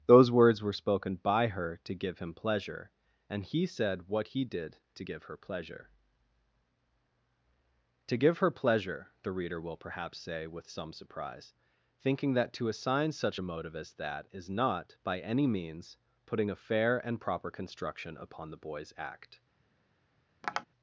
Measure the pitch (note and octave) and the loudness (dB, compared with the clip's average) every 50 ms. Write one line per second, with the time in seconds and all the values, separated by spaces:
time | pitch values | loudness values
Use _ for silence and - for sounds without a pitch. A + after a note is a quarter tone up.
0 | _ - A#2+ B2+ B2+ A#2+ A#2+ A#2+ A#2 A#2 A2 G2+ G#2 G#2 G2+ - _ G#2+ G2+ F#2+ | _ 12 12 12 12 10 10 8 8 8 8 4 -2 -4 -4 -2 _ 0 0 0
1 | - G2+ F#2+ F2 _ G2+ G2+ A2+ A#2+ A2+ F#2 F#2+ F2 E2 E2+ - _ - F#2+ F2+ | 0 -4 -6 0 _ 2 2 2 2 0 -2 -4 -6 -6 -6 -10 _ -8 -6 -4
2 | - F#2 E2 - F#2 E2+ E2+ - - A2 G#2+ G#2 - - D#2 - - - _ _ | -4 -4 -4 -6 -8 -10 -10 -6 -2 -2 -2 -2 -2 -6 -12 -12 -14 -16 _ _
3 | _ _ _ _ _ _ G#2 G2+ F#2+ - - D#3 F#3 E3+ - - A2+ G2+ F#2+ F2+ | _ _ _ _ _ _ -6 -6 -6 -2 -2 -2 -2 -2 -2 -2 0 0 0 -4
4 | F2 G2 G2+ G#2+ G#2+ - - C3 C3+ A2 - F2+ D#2+ D2+ - _ _ _ _ - | -4 -4 -2 -2 -2 -2 -4 -4 -4 -2 -4 -6 -6 -8 -12 _ _ _ _ -12
5 | F#2 F2 E2 D#2 - - D#2 - - - G2 F2+ E2+ - - - - - _ _ | -10 -10 -10 -12 -12 -16 -18 -16 -10 -8 -8 -8 -8 -10 -14 -18 -18 -20 _ _
6 | _ _ _ _ _ _ _ _ _ _ _ _ _ _ _ _ _ _ _ _ | _ _ _ _ _ _ _ _ _ _ _ _ _ _ _ _ _ _ _ _
7 | _ _ _ _ _ _ _ _ _ _ _ _ _ _ _ _ _ _ _ _ | _ _ _ _ _ _ _ _ _ _ _ _ _ _ _ _ _ _ _ _
8 | _ - B2+ A#2+ C3 D#3 E3+ - G3 F3 B2+ - - B2+ A2+ A2 F#2 F#2 D#2+ C#2 | _ -4 0 4 6 4 6 6 2 2 2 2 2 4 4 4 0 -4 -8 -8
9 | - - _ _ - G#2 F#2 F#2 F2 E2+ F2 E2+ E2 E2 D#2+ - - F#2 - F#2 | -10 -16 _ _ -6 -4 -4 -2 -4 -4 -4 -6 -6 -8 -10 -10 -10 -12 -8 -8
10 | E2+ D#2+ - - - F#2+ E2 D#2+ D#2+ E2 E2 E2 - - - G2 E2 D#2+ D#2 - | -8 -10 -10 -12 -10 -8 -6 -6 -8 -8 -10 -12 -12 -10 -10 -10 -10 -10 -10 -14
11 | - - - E2 D2 C#2 B1 - - - _ _ _ _ _ _ _ _ _ _ | -18 -14 -10 -10 -10 -10 -10 -14 -18 -20 _ _ _ _ _ _ _ _ _ _
12 | - C3+ C#3 C3+ - C#3 C3 B2 A#2+ - - - B2 A2+ G#2+ - - C3 C3 C#3 | -2 -2 0 0 0 2 2 2 0 0 -2 -4 -4 -4 -4 -2 -2 0 2 2
13 | D3+ D#3+ C#3+ - - G#2+ - - F#2 F2+ E2 E2 D#2+ E2 D#2 D#2 D#2 - _ - | 2 0 -2 -2 -2 -2 -2 -2 -6 -6 -6 -6 -8 -8 -8 -10 -10 -10 _ -8
14 | D#2+ D2 C#2+ D2 D2 _ - G2 F2 F2+ F#2+ G#2+ B2+ B2+ F#2+ F2 - _ - _ | -8 -6 -6 -8 -10 _ -14 -14 -10 -6 -2 0 0 0 0 -2 -6 _ -20 _
15 | _ G2+ F#2 F#2 D#2 G2 A#2 C3+ D3 C3 A2 F#2+ E2+ D#2+ D#2 E2 - - - _ | _ -4 -4 -4 -4 -2 0 0 2 2 0 -2 -4 -8 -10 -14 -16 -18 -20 _
16 | _ _ _ _ _ - - A2 G#2+ G2+ F#2 - - - A2+ A2 A2 A#2 B2 A#2+ | _ _ _ _ _ -4 -2 0 0 0 -2 -8 -4 -2 0 2 4 2 2 0
17 | - A#2+ A#2+ G#2+ - - F2+ E2+ - F2 - - F#2+ F2 - - F2 D#2 - - | -2 -4 -6 -4 -2 -4 -4 -4 -4 -8 -10 -10 -12 -12 -10 -8 -8 -8 -8 -8
18 | - F2 D#2+ C#2+ - - - - E2 D#2 D#2 - - D#2 D2 D2 D2+ - - - | -14 -14 -12 -14 -16 -16 -14 -14 -14 -14 -14 -14 -12 -10 -10 -10 -12 -14 -12 -12
19 | D#2 C#2+ C#2+ - - _ - _ _ _ _ _ _ _ _ _ _ _ _ _ | -12 -12 -12 -16 -20 _ -20 _ _ _ _ _ _ _ _ _ _ _ _ _
20 | _ _ _ _ _ _ _ _ - - - - - _ _ _ | _ _ _ _ _ _ _ _ -8 -6 -6 -6 -8 _ _ _